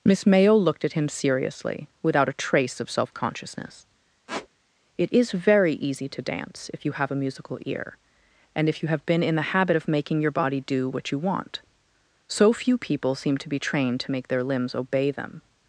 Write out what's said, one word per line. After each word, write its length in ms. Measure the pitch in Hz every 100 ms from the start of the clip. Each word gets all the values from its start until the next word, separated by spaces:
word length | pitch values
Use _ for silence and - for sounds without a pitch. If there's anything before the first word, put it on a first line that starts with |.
Miss 220 | 208 196
Mayo 300 | - 190 196
looked 280 | 220 170 151
at 100 | 151
him 140 | 160 147
seriously, 800 | - 139 131 120 - - - 151 _
without 280 | 160 151 139
a 40 |
trace 460 | - - 156 123 -
of 100 | 120
self 240 | - 120
consciousness. 720 | - 123 - - - - - _ _ _ _ - 330 - _ _ _ _ -
"It 160 | 180
is 200 | 240 240
very 400 | 185 190 208 175
easy 340 | 143 143 131 -
to 160 | -
dance 480 | - - - - -
if 120 | -
you 80 | 151
have 180 | - 139
a 100 | 139
musical 380 | 135 - - 127
ear, 340 | - - - - _ _ _ _ _
and 140 | 156 156
if 120 | 156
you 60 | 156
have 180 | 156
been 200 | - 170
in 100 | 165
the 160 | 160 147
habit 260 | 190 180 160
of 120 | -
making 340 | 151 - 156
your 120 | 151
body 280 | 147 139 139
do 260 | 131 135 131
what 240 | 127 -
you 60 | 143
want. 440 | 180 180 - - _ _ _ _ _ _ _
So 260 | - 214
few 240 | 240 - 247
people 380 | - 143 131 135
seem 220 | 147 139
to 100 | 156
be 80 | 139
trained 440 | - 151 131 123
to 100 | -
make 160 | 135 -
their 160 | 131
limbs 320 | 127 135 123 123
obey 340 | 127 135 139
them. 320 | 135 - 160 _ _